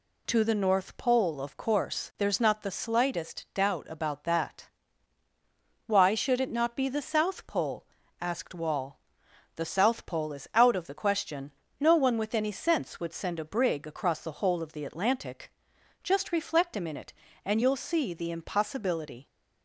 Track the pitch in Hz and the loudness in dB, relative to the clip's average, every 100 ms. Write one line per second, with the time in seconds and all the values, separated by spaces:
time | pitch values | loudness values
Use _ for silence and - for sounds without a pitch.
0 | _ _ - 233 214 214 190 190 - - | _ _ -2 0 2 2 2 2 -2 -6
1 | - 240 180 143 139 - - 208 135 - | 2 2 2 -2 -8 -6 0 2 0 -6
2 | - _ 202 196 226 208 202 - - 226 | -10 _ -2 2 2 2 -4 -8 0 2
3 | 269 185 160 - - - 202 170 - 151 | 2 -2 -6 -12 -10 -2 0 0 -6 -4
4 | 156 143 - 170 131 - - _ _ _ | -4 -4 0 0 0 -8 -20 _ _ _
5 | _ _ _ _ _ _ _ _ - 208 | _ _ _ _ _ _ _ _ 2 6
6 | 185 220 - 247 262 233 233 - 269 269 | 6 4 0 0 0 0 -2 0 -2 -2
7 | - 311 349 - - 196 147 120 _ _ | 0 0 0 -4 -4 -2 -2 -4 _ _
8 | _ _ 175 170 - 175 160 147 131 - | _ _ -6 -6 -8 -4 -2 -2 -4 -14
9 | _ _ _ - _ - 160 - 208 233 | _ _ _ -20 _ -8 -4 4 4 2
10 | - 165 156 143 - 220 247 196 165 - | -6 -4 -4 -8 -2 6 6 4 -6 -2
11 | 208 202 - 139 143 _ _ _ 302 339 | 0 0 -4 -8 -10 _ _ _ 4 6
12 | 262 233 220 226 214 - - 311 135 - | 4 2 0 -2 -2 -2 0 0 -2 -6
13 | 170 - 185 165 156 214 254 147 151 - | -6 -4 -4 -4 -4 0 2 0 -6 -2
14 | 185 160 165 143 196 175 160 156 147 160 | -2 0 -6 0 0 0 -4 -6 -8 -2
15 | 214 254 - - - _ _ _ _ _ | -2 -2 -6 -10 -18 _ _ _ _ _
16 | - 381 - 339 - 320 359 208 170 143 | -2 -2 0 -4 0 0 0 -4 -6 -6
17 | 98 _ - - - 220 247 269 - 330 | -10 _ -20 -12 -2 2 2 0 -2 0
18 | 240 165 170 165 - 202 214 262 196 165 | 0 -2 -4 -4 -2 -2 0 -2 -2 -2
19 | 151 123 - _ _ _ | -6 -12 -16 _ _ _